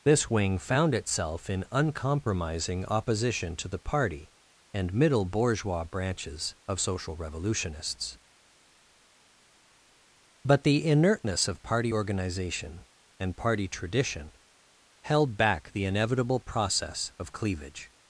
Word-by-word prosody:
This 145 Hz, -3 st, +6 dB
wing 100 Hz, -4 st, +3 dB
found 145 Hz, -, +3 dB
itself 80 Hz, +2 st, -2 dB
in 95 Hz, -2 st, -3 dB
uncompromising 105 Hz, -, 0 dB
opposition 110 Hz, -5 st, 0 dB
to 95 Hz, -, -5 dB
the 95 Hz, +1 st, -6 dB
party 100 Hz, -, -2 dB, 0.4 s
and 95 Hz, -3 st, -2 dB
middle 125 Hz, -2 st, +4 dB
bourgeois 105 Hz, -3 st, 0 dB
branches 85 Hz, -3 st, -5 dB
of 95 Hz, -3 st, -1 dB
Social 90 Hz, -3 st, -2 dB
Revolutionists. 80 Hz, -, -4 dB, 2.3 s
But 140 Hz, +1 st, +6 dB
the 150 Hz, +1 st, +5 dB
inertness 150 Hz, -, +4 dB
of -, -, -7 dB
party 115 Hz, 0 st, 0 dB
organization 95 Hz, -5 st, -3 dB, 0.3 s
and 90 Hz, -2 st, -4 dB
party 110 Hz, -3 st, 0 dB
tradition -, -, -2 dB, 0.7 s
held 150 Hz, -6 st, +3 dB
back 105 Hz, -6 st, +2 dB
the 100 Hz, -2 st, -2 dB
inevitable 120 Hz, +6 st, +1 dB
process -, -, -1 dB
of -, -, -10 dB
cleavage. 95 Hz, -11 st, -6 dB
100 Hz, 110 wpm, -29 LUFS, 90-125 Hz, 2.3 s, This